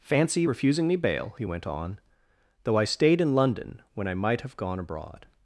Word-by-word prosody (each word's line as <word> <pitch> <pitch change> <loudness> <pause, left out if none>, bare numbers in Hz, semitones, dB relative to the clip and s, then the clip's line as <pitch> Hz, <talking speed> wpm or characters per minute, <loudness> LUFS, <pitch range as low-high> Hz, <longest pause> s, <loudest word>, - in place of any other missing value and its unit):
Fancy 160 +4 +2
refusing 140 +3 +2
me 180 +2 +3
bail," 180 - -2
he 110 - -4
went 85 -3 -7
on, 85 +7 -7 0.7
"though 110 - +2
I 110 - +4
stayed 155 - +4
in 150 -5 +2
London 135 -5 0
when 100 -2 -5
I 95 - -3
might 110 +6 0
have 135 0 -12
gone 95 0 -5
abroad." 90 -3 -11
120 Hz, 200 wpm, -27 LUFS, 95-155 Hz, 0.7 s, I